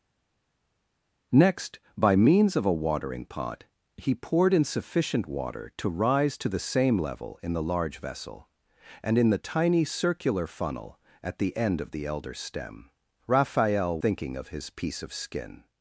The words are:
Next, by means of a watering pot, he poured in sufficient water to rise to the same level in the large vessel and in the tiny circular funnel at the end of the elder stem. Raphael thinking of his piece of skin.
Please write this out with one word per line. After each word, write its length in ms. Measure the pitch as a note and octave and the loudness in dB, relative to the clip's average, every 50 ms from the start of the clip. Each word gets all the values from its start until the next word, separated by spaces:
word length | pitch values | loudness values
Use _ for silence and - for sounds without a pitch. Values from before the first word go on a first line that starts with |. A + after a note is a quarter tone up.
| _ _ _ _ _ _ _ _ _ _ _ _ _ _ _ _ _ _ _ _ _ _ _ _ _ _ | _ _ _ _ _ _ _ _ _ _ _ _ _ _ _ _ _ _ _ _ _ _ _ _ _ _
Next, 460 | - C3 F3 F#3+ F3+ - - - - - _ _ _ | 6 6 6 6 4 -2 -12 -14 -14 -18 _ _ _
by 200 | - A2 G#2 F#2+ | 2 4 6 6
means 400 | G2 G#2+ C3+ F3 G3+ G#3+ G3+ - | 8 8 8 8 6 6 4 2
of 80 | D3 G2+ | 0 0
a 80 | G2 | 2
watering 520 | F2 D#2+ D2+ D#2+ D#2 D2 - C2+ B1+ B1 B1 | 0 0 0 0 -2 -2 -2 -6 -8 -8 -10
pot, 400 | _ - - B1+ A#1 A1+ _ - _ _ _ _ _ _ | _ -8 -8 -8 -8 -8 _ -16 _ _ _ _ _ _
he 180 | - - C#3 A#2+ | -6 -2 -2 -2
poured 380 | - - - D#3+ E3 F#3 F#3+ | -2 -2 -2 2 4 4 6
in 120 | F#3+ E3 D3 | 6 4 4
sufficient 600 | - - A#2 - - - E3+ D#3+ - - B2 G2 | 2 -2 -6 -6 -2 -2 -2 0 0 -2 -4 -2
water 460 | - C#2 C#2 C2 B1 A#1 A1 A1+ A1+ _ | -2 -6 -6 -6 -6 -8 -10 -12 -12 _
to 120 | - - G2+ | -4 -4 -4
rise 480 | E2 E2+ G#2+ A#2+ C3+ C#3 D3 D3 - - | 0 0 0 2 2 2 2 0 -2 -4
to 100 | - A2 | -6 -4
the 100 | F#2 F2 | -4 -4
same 400 | - - - C3 C3 C3 A#2 F#2 | -4 0 2 2 4 4 4 2
level 400 | D#2 C#2+ B1 - A#1+ A1 - - | 2 -2 -4 -8 -10 -14 -12 -8
in 100 | - E2+ | -4 -2
the 100 | E2+ E2 | -2 0
large 360 | D#2 E2 F2+ F2 E2+ D#2 C#2+ - | 0 0 0 0 0 -2 -4 -8
vessel 500 | - C2+ C2+ - - - G#1 G#1+ - _ _ _ _ _ _ _ - - - - | -10 -10 -10 -10 -12 -14 -14 -16 -20 _ _ _ _ _ _ _ -20 -20 -20 -10
and 140 | - G#2+ A2+ | -4 0 2
in 140 | A#2+ A#2+ A2+ | 4 4 4
the 80 | G#2 F2+ | 2 2
tiny 460 | - - - D#3+ E3 F3 F3 E3+ D#3+ | -2 -4 -2 0 2 2 2 2 0
circular 600 | - - - - F3 E3+ _ - C#3+ G#2 F2+ E2+ | 0 -2 -2 -2 -2 -2 _ -2 -2 0 0 -4
funnel 520 | - - - F2 D2+ C2+ A1+ G#1+ A1+ - _ _ _ _ _ | -6 -6 -6 -6 -4 -4 -8 -10 -14 -18 _ _ _ _ _
at 160 | - F2+ - - | -10 -10 -4 -2
the 180 | G2+ F#2 - | -2 -2 0
end 240 | - A#2 G#2 F#2 D2+ | 0 0 0 0 -2
of 120 | D2 - | -4 -6
the 140 | - D#2 C#2+ | -6 -6 -4
elder 280 | D2 D2+ D2+ D2+ - C#2 | -4 -6 -6 -6 -10 -12
stem. 560 | - - - - D#2 B1+ A1 A1 A1 - _ _ _ _ _ _ _ _ | -12 -12 -10 -10 -10 -10 -10 -14 -18 -20 _ _ _ _ _ _ _ _
Raphael 760 | - B2 C3+ C#3 - - C3+ A#2 G#2+ G#2 G2+ F#2 F2 E2+ D#2+ | 0 2 2 2 2 2 2 2 2 2 2 0 0 -2 0
thinking 360 | D#2+ A2+ G2 - - C2+ C2 | 0 0 0 -2 -4 -6 -6
of 140 | C2 B1+ - | -8 -10 -8
his 200 | D#2 D2+ - - | -10 -10 -10 -10
piece 320 | _ - - D#2 - - | _ -6 -6 -6 -6 -8
of 120 | D#2+ C2+ - | -12 -12 -12
skin. 500 | - - - - C#2 A#1 G1+ G1+ - - _ _ _ | -12 -12 -8 -8 -8 -8 -8 -16 -20 -20 _ _ _